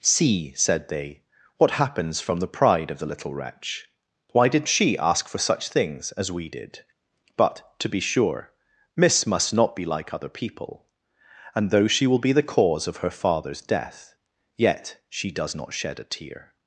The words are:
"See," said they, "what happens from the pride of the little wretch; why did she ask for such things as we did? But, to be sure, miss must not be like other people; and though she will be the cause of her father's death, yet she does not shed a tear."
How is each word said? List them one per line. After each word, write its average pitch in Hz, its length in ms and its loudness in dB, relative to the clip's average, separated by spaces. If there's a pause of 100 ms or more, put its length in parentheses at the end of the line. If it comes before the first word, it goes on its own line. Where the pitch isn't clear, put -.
"See," 92 500 2
said - 360 0
they, 73 320 -8 (360)
"what - 200 4
happens 87 440 -2
from 87 180 -2
the 90 80 -2
pride 85 420 2
of 73 80 -8
the 80 80 -8
little 73 300 -8
wretch; - 520 -10 (440)
why 123 160 4
did 147 180 2
she 156 320 2
ask 82 300 0
for - 120 -8
such - 280 -2
things 78 460 -4
as 92 180 -4
we 85 160 -6
did? - 380 -14 (500)
But, - 440 0
to - 100 -4
be 101 100 -2
sure, 87 540 -2 (420)
miss 165 320 4
must 95 260 0
not 110 220 2
be 87 100 -6
like 80 280 -6
other 71 160 -8
people; - 560 -12 (680)
and 107 160 0
though 104 200 6
she - 180 2
will 127 120 4
be 131 120 2
the 147 160 4
cause 82 400 2
of - 160 -6
her 87 80 -2
father's 78 500 -2
death, - 540 -6 (400)
yet - 540 0
she - 220 -8
does 76 220 -6
not 76 200 -10
shed - 260 -8
a - 60 -14
tear." - 480 -14 (140)